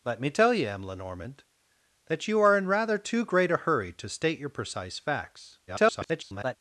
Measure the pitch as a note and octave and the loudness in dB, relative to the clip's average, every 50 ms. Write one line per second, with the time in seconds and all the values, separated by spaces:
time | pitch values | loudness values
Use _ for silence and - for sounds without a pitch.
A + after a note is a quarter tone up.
0 | _ B2 A#2 A2+ B2+ C#3+ C#3+ - A3 A#3+ B3 G#3 C3+ G#2 G2+ G2 G2 F#2+ F#2+ F#2 | _ -6 -6 -2 -4 -2 4 4 4 4 4 0 -2 -2 -4 -8 -8 -10 -10 -10
1 | F#2+ F#2 F#2 F2+ E2+ B2+ C#3 - _ _ _ _ _ _ _ _ _ _ _ _ | -10 -10 -10 -10 -10 -12 -14 -16 _ _ _ _ _ _ _ _ _ _ _ _
2 | _ _ D#3+ D#3 - - G#3+ G#3+ G#3 G3+ G3+ G3+ F#3+ F#3 G3 G#3 A3+ A3 G#3+ G#3 | _ _ -6 -4 -2 0 2 6 6 6 6 6 2 2 0 0 2 0 -2 -2
3 | - - - A#3 A#3 - F3 F#3 F#3 F3 E3+ D3 - E3 D#3 A#2+ G2 F2 F2 - | -2 -2 -2 -2 0 4 4 4 4 4 2 0 2 2 2 2 0 -4 -10 -10
4 | - A2+ - - - D#3+ D#3+ A#2+ C#3+ C#3 _ - G#2+ - - G#2 F#2 F#2 - - | -10 -10 -6 -2 -2 -2 -2 -2 -8 -8 _ -8 -8 -6 -6 -8 -8 -8 -10 -8
5 | _ D3+ C#3+ A#2 D#2 - _ - - - - _ _ - F#2 - G#3 A3+ - - | _ -4 -4 -4 -4 -10 _ -20 -20 -20 -20 _ _ -12 0 2 2 2 2 0
6 | F#2+ - - G2+ - - G2 G2+ G#2+ B2+ A#2 _ | -6 -6 -6 -6 -6 -14 -12 -6 -6 -6 -6 _